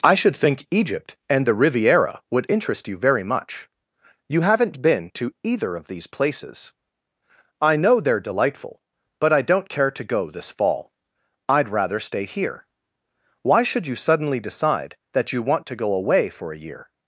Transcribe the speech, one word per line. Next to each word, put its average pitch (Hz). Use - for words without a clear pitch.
I 160
should 190
think 139
Egypt 135
and 135
the 117
Riviera 120
would 127
interest 202
you 98
very 117
much. -
You 160
haven't 202
been 123
to 120
either 202
of 82
these 87
places." -
"I 156
know 208
they're 127
delightful, 107
but 156
I 147
don't 185
care 139
to 117
go 95
this 85
fall. 87
I'd 139
rather 101
stay 101
here. -
Why 180
should 190
you 120
suddenly 151
decide 127
that 127
you 120
want 139
to 117
go 104
away 107
for 85
a 80
year?" 78